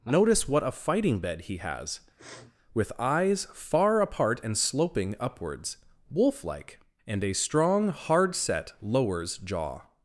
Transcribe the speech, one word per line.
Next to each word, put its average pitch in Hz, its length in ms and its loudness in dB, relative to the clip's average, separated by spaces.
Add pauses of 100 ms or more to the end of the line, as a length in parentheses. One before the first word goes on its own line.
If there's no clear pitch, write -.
Notice 202 420 4
what 143 160 2
a 127 80 0
fighting 160 480 0
bed 85 220 -4
he 95 160 -6
has, 73 420 -6 (720)
with 107 260 0
eyes 175 480 2
far 208 540 2
apart 123 440 0
and 107 120 -2
sloping 127 600 0
upwards, - 600 -6 (300)
wolf 240 360 2
like, 73 340 -8 (260)
and 101 180 -2
a 98 100 0
strong, 185 540 2
hard 180 480 2
set - 440 -4
lowers 101 580 0
jaw. 85 480 -6 (180)